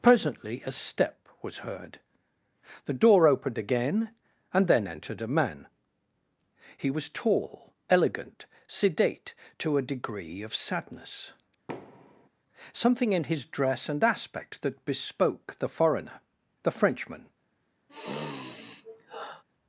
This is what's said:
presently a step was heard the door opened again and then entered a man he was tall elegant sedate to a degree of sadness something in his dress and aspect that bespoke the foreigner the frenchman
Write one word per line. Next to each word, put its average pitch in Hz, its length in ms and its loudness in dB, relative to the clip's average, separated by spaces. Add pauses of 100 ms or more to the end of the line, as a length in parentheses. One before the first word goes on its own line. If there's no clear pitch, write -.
presently 143 640 4
a - 60 -4
step - 580 -2 (120)
was - 180 -10
heard 92 400 -10 (840)
the 151 80 -4
door 180 340 8
opened 131 300 2
again 131 580 0 (380)
and 190 140 4
then 117 200 4
entered 87 340 -8
a 113 60 -4
man 113 400 -2 (1080)
he 139 120 -2
was 147 200 -4
tall - 640 -2 (160)
elegant - 560 0 (220)
sedate - 680 0 (240)
to 151 180 0
a 139 40 4
degree 104 600 -6
of 107 140 -8
sadness - 760 -8 (1400)
something 240 400 2
in 170 140 2
his 151 200 -2
dress 135 440 -2
and 147 140 2
aspect - 580 -4
that - 240 -4
bespoke - 720 -2
the 131 120 -4
foreigner 135 520 0 (440)
the 170 80 2
frenchman - 580 -2 (2500)